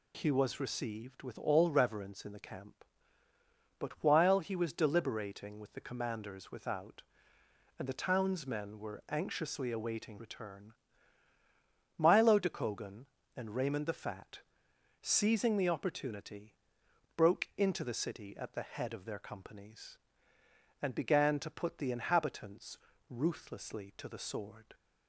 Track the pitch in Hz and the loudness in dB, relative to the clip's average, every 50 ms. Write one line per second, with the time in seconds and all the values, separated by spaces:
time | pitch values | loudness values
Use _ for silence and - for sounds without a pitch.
0 | _ _ - - - 151 135 131 135 120 - - 135 113 - - - 113 104 107 | _ _ -12 -2 0 2 4 4 4 2 0 -4 -4 -4 -4 -4 -4 -4 -6 -6
1 | 117 131 _ - - 127 - - - - 143 156 175 170 143 143 127 117 110 104 | -10 -12 _ -10 -10 -10 -8 -4 0 4 6 6 6 6 6 4 4 4 2 -6
2 | 98 98 98 - - 104 101 101 - - - 95 101 104 _ _ - _ _ _ | -6 -8 -10 -10 -10 -10 -10 -10 -10 -10 -10 -10 -12 -14 _ _ -20 _ _ _
3 | _ _ _ _ _ _ _ _ _ _ _ _ _ _ _ _ - 127 - - | _ _ _ _ _ _ _ _ _ _ _ _ _ _ _ _ -6 -6 -6 2
4 | - 151 147 156 175 185 196 196 160 - 196 175 175 160 - - 165 143 147 175 | 4 6 8 8 8 8 6 4 2 -2 0 0 0 -2 2 2 2 4 4 4
5 | - 139 113 110 104 101 101 - - 104 104 104 107 - _ 110 - - 127 120 | 2 2 -2 0 -4 -4 -6 -8 -10 -10 -8 -10 -12 -12 _ -14 -10 -8 -4 -2
6 | 120 120 113 110 104 104 95 95 - - - 113 - 127 107 92 95 104 - - | -2 -2 -2 -4 -6 -8 -10 -10 -12 -12 -12 -8 -4 -4 -4 -4 -6 -12 -18 -20
7 | _ _ _ _ _ _ _ _ _ _ _ _ _ _ _ - 151 123 131 - | _ _ _ _ _ _ _ _ _ _ _ _ _ _ _ -6 -4 -4 -4 -4
8 | - - 185 190 190 190 190 165 139 135 120 107 104 101 107 104 104 107 104 - | 0 2 2 2 2 2 0 -2 -4 -4 -4 -4 -4 -6 -10 -8 -8 -8 -8 -8
9 | _ - 156 151 185 - - - 156 - - - 131 123 117 113 110 117 113 113 | _ -4 -2 -2 -2 -2 -4 -6 -6 -6 -4 -4 -2 -2 -2 -2 -2 -2 -4 -4
10 | - - 110 101 113 - - - 113 101 98 98 101 107 113 _ _ _ _ _ | -6 -10 -12 -14 -12 -14 -12 -12 -12 -12 -12 -14 -16 -20 -20 _ _ _ _ _
11 | _ _ _ _ _ _ _ _ _ _ _ _ _ _ _ _ _ _ _ - | _ _ _ _ _ _ _ _ _ _ _ _ _ _ _ _ _ _ _ 4
12 | 156 160 185 220 226 233 214 208 - 170 - - 135 110 104 - 107 98 98 110 | 6 8 8 8 8 8 6 6 4 -2 -2 0 -2 -2 -2 -4 -8 -10 -10 -14
13 | - _ _ _ _ _ _ 135 117 110 104 123 131 143 143 147 151 160 156 - | -16 _ _ _ _ _ _ -8 -8 -4 -2 0 0 0 0 0 -2 -2 -4 -4
14 | - 120 92 95 - _ - - _ _ _ _ _ _ _ _ _ _ _ _ | -6 -6 -6 -6 -14 _ -20 -20 _ _ _ _ _ _ _ _ _ _ _ _
15 | - - - - 208 214 226 196 - 233 214 202 185 175 170 - - 185 - - | -4 0 2 4 4 4 4 4 2 2 2 4 4 2 2 2 -2 -4 -4 -2
16 | - 123 107 101 - - 107 101 104 107 _ _ _ _ _ _ _ _ _ _ | -6 -4 -6 -6 -8 -10 -12 -12 -12 -14 _ _ _ _ _ _ _ _ _ _
17 | _ _ _ - 160 170 185 - - - _ - 202 196 180 - 143 120 113 - | _ _ _ 6 6 6 6 4 -4 -8 _ 2 2 2 2 0 -2 -4 -4 -2
18 | - 127 110 - 104 98 101 - 123 - - 123 110 - - 151 131 113 117 101 | -4 -4 -6 -6 -10 -10 -8 -8 -10 -6 -6 -8 -8 -6 -4 -4 -4 -4 -4 -6
19 | 92 110 107 101 - - 110 98 95 - 113 101 101 107 110 - - - - _ | -6 -6 -8 -8 -8 -10 -12 -10 -10 -14 -14 -14 -14 -14 -16 -18 -18 -20 -20 _
20 | _ _ _ _ _ _ _ _ _ _ _ _ _ _ _ _ - 135 117 - | _ _ _ _ _ _ _ _ _ _ _ _ _ _ _ _ -6 -4 -4 -4
21 | 131 - 151 147 147 147 151 143 - 160 _ - - 165 - - 151 127 123 120 | 2 4 4 6 6 4 2 0 -4 -8 _ -4 -6 -6 -4 -4 -2 -2 -2 -2
22 | - - 175 170 - 139 - - - 101 101 104 - - - _ _ _ _ _ | 0 2 2 2 2 0 -6 -6 -12 -12 -14 -14 -14 -16 -16 _ _ _ _ _
23 | _ _ 127 117 139 170 - - - - 123 - - - - 110 98 98 _ - | _ _ -4 0 0 0 0 -2 -10 -10 -10 -10 -8 -8 -8 -8 -10 -10 _ -12
24 | - 110 110 101 - - - 117 104 104 107 110 110 _ - _ _ _ _ _ | -10 -10 -10 -8 -8 -6 -6 -6 -6 -8 -12 -18 -20 _ -20 _ _ _ _ _
25 | _ | _